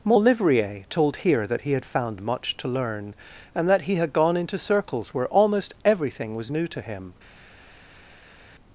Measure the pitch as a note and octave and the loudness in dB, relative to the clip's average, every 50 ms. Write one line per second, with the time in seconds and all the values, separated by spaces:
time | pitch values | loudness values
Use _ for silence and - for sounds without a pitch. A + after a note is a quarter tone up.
0 | _ G#3 A#3 G3+ G#3 A#3+ B3+ A3+ G3+ E3 C3+ A#2 G#2 G2 G#2 G2+ G2 - - E3+ | _ 4 4 6 6 6 4 4 4 4 4 4 2 0 -6 -12 -12 -6 0 0
1 | D3+ D3 C#3 - - F#3+ D3+ A#2 G#2 G2+ A#2+ A#2 - C#3+ C#3 C3 - - - C#3 | 0 0 0 0 2 2 2 2 2 -2 -4 -4 -2 -2 -2 -2 -4 -2 -4 -2
2 | A#2+ A#2 G#2+ F#2 G2+ A2+ A#2+ - - - - - - C3 B2 C3 B2+ A#2 G#2+ G#2 | -2 -2 -6 -6 -4 -4 -4 -4 -4 -8 -8 -6 -6 -4 -4 -2 -4 -4 -6 -8
3 | G#2 G#2 G#2 - - - - - - - - F3+ E3 F3+ G3 F#3 C3 D#3+ G3+ E3+ | -10 -12 -16 -18 -20 -20 -20 -20 -20 -8 -4 -2 2 2 2 2 2 -2 0 0
4 | E3+ D3 - D#3+ D#3 E3+ F3 F3 F3 D#3+ - F#3 - - G3+ G3+ F#3+ - - A#2+ | 0 0 2 2 2 4 2 0 -2 -4 -6 -8 -2 0 0 0 0 -2 -6 -6
5 | G2+ - - C3 B2+ - - F#3+ G#3+ G#3 G#3 G3+ - - - _ - G#3 A3 F3+ | -6 -4 -4 -4 -4 2 4 4 4 4 2 -2 -4 -6 -14 _ 2 2 2 2
6 | D3+ B2 - - A#2+ A2 A2 A2+ A2+ A#2 D3 D#3 E3+ D#3+ - C#3 G2 A2+ G#2+ F#2+ | -2 -6 -4 -6 -8 -6 -6 -8 -6 -4 -4 -4 -4 -4 -6 -10 -8 -8 -10 -10
7 | F#2 F2+ F2+ _ - - - - - - - - - - - - - - - - | -10 -14 -16 _ -20 -20 -20 -20 -20 -20 -20 -20 -20 -20 -20 -20 -20 -20 -20 -20
8 | - - - - - - - - - - - - _ _ | -20 -20 -20 -20 -20 -20 -20 -20 -20 -20 -20 -20 _ _